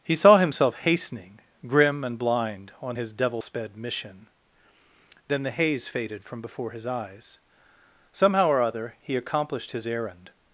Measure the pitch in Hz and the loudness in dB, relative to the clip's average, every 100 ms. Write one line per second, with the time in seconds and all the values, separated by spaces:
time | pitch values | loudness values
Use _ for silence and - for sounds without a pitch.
0 | - 165 202 202 180 - 131 - 170 170 | -2 6 8 8 6 2 0 2 0 0
1 | - 117 92 107 _ _ 123 143 147 143 | -2 -10 -14 -20 _ _ 0 4 4 2
2 | 127 117 120 120 110 98 98 - 131 120 | -6 -2 0 0 -2 -6 -16 -12 -8 -8
3 | 117 107 127 113 - 120 110 98 117 - | -8 -2 -2 -2 -8 -10 -10 -10 -8 -8
4 | 107 95 107 _ _ _ _ _ _ _ | -10 -18 -20 _ _ _ _ _ _ _
5 | _ - - 143 135 113 160 135 - 127 | _ -20 -4 -2 -2 -2 0 0 -4 -6
6 | 110 104 - 120 110 - 117 113 117 123 | -6 -10 -12 -12 -12 -10 -10 -8 -6 -6
7 | 101 98 - - _ _ _ _ _ _ | -8 -14 -18 -18 _ _ _ _ _ _
8 | _ - 196 196 175 135 117 113 117 - | _ 2 4 4 4 4 2 -2 -10 -12
9 | - 127 123 151 147 131 - 120 113 117 | -4 -4 -2 -4 -2 -6 -6 -6 -4 -4
10 | 110 87 90 _ _ | -6 -10 -20 _ _